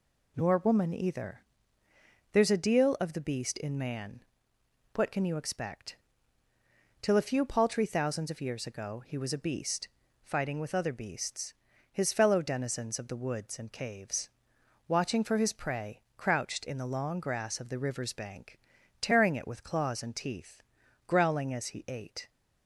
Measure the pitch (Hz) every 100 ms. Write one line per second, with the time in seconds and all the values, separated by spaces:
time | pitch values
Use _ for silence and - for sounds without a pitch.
0 | _ _ _ - 170 185 214 220 170 -
1 | 185 131 104 117 _ _ _ _ _ _
2 | _ _ _ 202 208 196 208 240 269 -
3 | 170 160 151 135 123 - 147 139 127 117
4 | 101 120 _ _ _ _ _ _ _ -
5 | - 196 185 160 - - 107 - - -
6 | _ _ _ _ _ _ _ _ _ _
7 | - 208 202 262 269 - 226 226 214 170
8 | 151 151 156 156 131 117 - 117 104 110
9 | - 143 131 143 - 123 - - - _
10 | _ _ - 151 139 147 151 185 165 123
11 | 107 87 - - - _ _ _ _ -
12 | 190 - 214 190 151 131 123 - 113 113
13 | 123 120 127 117 104 - 113 - 123 101
14 | 98 - - _ _ _ _ _ - 170
15 | 180 226 214 220 220 - - 120 104 110
16 | _ - - 160 - - - 135 127 131
17 | 143 175 147 120 110 - 120 127 139 131
18 | 123 - 104 98 - _ _ _ _ _
19 | - 233 208 135 - 120 - 165 143 117
20 | 117 117 143 98 - - _ _ _ _
21 | - 180 170 151 135 123 - - - 127
22 | 104 - - _ _ _